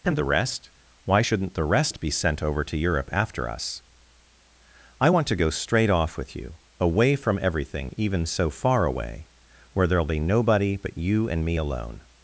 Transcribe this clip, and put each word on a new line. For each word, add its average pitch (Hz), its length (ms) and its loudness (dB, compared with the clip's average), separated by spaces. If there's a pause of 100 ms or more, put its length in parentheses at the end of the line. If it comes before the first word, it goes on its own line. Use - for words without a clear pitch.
"And 165 120 2
the 73 60 0
rest 73 480 0 (340)
why 98 160 4
shouldn't 98 360 0
the 80 100 0
rest 113 360 0
be 76 100 -2
sent 80 320 0
over 76 220 0
to - 120 -4
Europe 78 360 0
after 80 360 -2
us? - 340 -10 (1160)
I 131 100 4
want 147 180 2
to 98 100 0
go 82 140 2
straight 113 400 0
off 82 260 0
with - 180 -10
you, - 200 -10 (260)
away 101 340 4
from 104 280 -2
everything 76 540 -4
even 95 280 0
so 82 240 -2
far 127 360 0
away, 62 420 -4 (460)
where 92 140 4
there'll 85 200 2
be 78 120 0
nobody 101 580 2
but - 200 -10
you 107 320 0
and 82 160 -2
me 82 140 0
alone!" 62 480 -6 (200)